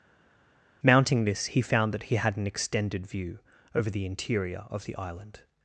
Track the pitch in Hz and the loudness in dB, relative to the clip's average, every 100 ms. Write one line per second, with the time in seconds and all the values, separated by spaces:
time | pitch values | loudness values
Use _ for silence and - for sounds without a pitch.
0 | _ _ _ _ _ _ _ _ 135 131 | _ _ _ _ _ _ _ _ 6 8
1 | 131 123 104 98 - 135 - 120 110 101 | 6 4 2 0 -2 -2 2 2 2 -2
2 | - 113 110 101 101 - - 110 104 98 | -2 0 0 0 -4 -4 -4 -2 -2 -4
3 | 95 98 90 95 _ _ _ - 107 101 | -6 -6 -6 -10 _ _ _ -2 -2 -4
4 | 95 92 - 110 92 92 - 104 - - | -4 -6 -2 -2 -2 -8 -8 -10 -8 -8
5 | 92 87 107 - _ _ | -8 -10 -14 -20 _ _